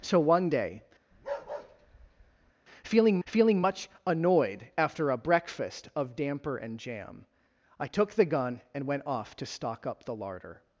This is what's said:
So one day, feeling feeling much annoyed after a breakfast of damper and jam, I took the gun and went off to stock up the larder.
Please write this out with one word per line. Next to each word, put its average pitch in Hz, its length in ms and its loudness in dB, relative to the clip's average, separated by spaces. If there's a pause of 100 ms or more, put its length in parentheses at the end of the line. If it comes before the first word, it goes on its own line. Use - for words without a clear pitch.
So - 180 2
one 165 300 4
day, 110 320 -2 (2000)
feeling 220 420 4
feeling 220 380 4
much 190 280 -2 (160)
annoyed 160 640 2 (100)
after 156 320 0
a 127 80 0
breakfast - 800 -2
of 127 200 -4
damper 143 420 -4
and 113 200 -8
jam, 104 480 -12 (540)
I 147 80 -6
took 208 240 0
the 214 140 4
gun 127 360 -2 (120)
and 139 120 -6
went 139 220 -4
off 120 300 -6
to 135 80 -8
stock 117 420 -8
up - 180 -8
the 120 100 -6
larder. 95 460 -12 (200)